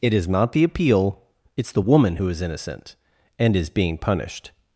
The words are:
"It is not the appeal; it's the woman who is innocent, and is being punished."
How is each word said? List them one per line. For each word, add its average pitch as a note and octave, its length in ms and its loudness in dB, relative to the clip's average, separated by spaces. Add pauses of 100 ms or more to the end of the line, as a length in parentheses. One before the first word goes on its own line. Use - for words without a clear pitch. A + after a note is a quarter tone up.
"It A#2 140 0
is F2+ 120 0
not F#2+ 240 0
the D#3 120 2
appeal; A2 580 0 (340)
it's - 160 -6
the G#2+ 100 0
woman G2+ 440 2
who F#2 80 0
is E2+ 140 -6
innocent, D2+ 540 -10 (420)
and A2+ 180 2
is D#2+ 140 -2
being E2+ 260 0
punished." - 540 -6 (240)